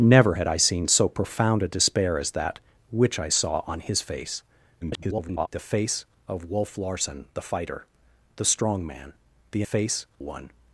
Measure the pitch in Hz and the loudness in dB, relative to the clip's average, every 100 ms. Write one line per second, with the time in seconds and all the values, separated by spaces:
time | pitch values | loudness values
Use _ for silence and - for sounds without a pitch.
0 | 117 131 110 85 85 80 - 90 85 - | 10 10 8 2 -2 2 2 0 2 4
1 | 98 - 95 - 113 110 90 92 - - | 2 0 -4 0 2 2 0 0 0 2
2 | 92 78 73 80 78 - _ _ _ 113 | 0 0 -2 -4 -4 -6 _ _ _ 2
3 | 120 - 78 - 85 78 - 85 - 104 | 2 2 -2 -2 0 -2 -2 -8 -4 -4
4 | - 67 67 - _ _ _ _ 82 - | -4 -8 -8 -12 _ _ _ _ -8 -4
5 | 98 - - 87 80 85 - 107 110 - | -4 -4 -4 -4 -4 -6 -2 -2 0 -4
6 | - _ - 92 85 104 104 - 92 92 | -10 _ -10 -10 -4 -4 -4 -6 -6 -4
7 | - 71 - - - 90 87 71 - _ | -6 -8 -12 -12 -6 -6 -6 -10 -14 _
8 | _ _ _ - 107 - 113 101 80 69 | _ _ _ -4 -2 0 0 -2 -6 -10
9 | 69 - _ _ _ 104 104 110 110 - | -18 -20 _ _ _ -4 0 0 0 -4
10 | - _ 71 67 69 _ _ | -8 _ -12 -12 -14 _ _